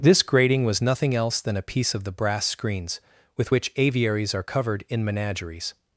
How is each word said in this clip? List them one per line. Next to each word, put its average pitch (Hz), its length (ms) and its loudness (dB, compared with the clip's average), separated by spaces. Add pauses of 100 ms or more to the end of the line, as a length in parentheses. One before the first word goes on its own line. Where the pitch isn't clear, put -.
This 175 220 6
grating 131 420 4
was 107 160 0
nothing 131 320 2
else 117 280 -2
than 107 140 -4
a 98 60 -2
piece - 320 -2
of 101 120 -6
the 98 60 -6
brass 104 360 -2
screens 95 540 -6 (340)
with - 160 0
which 127 280 0
aviaries 113 580 0
are 95 80 -4
covered 113 460 -4
in 113 140 -2
menageries. 101 720 -4 (220)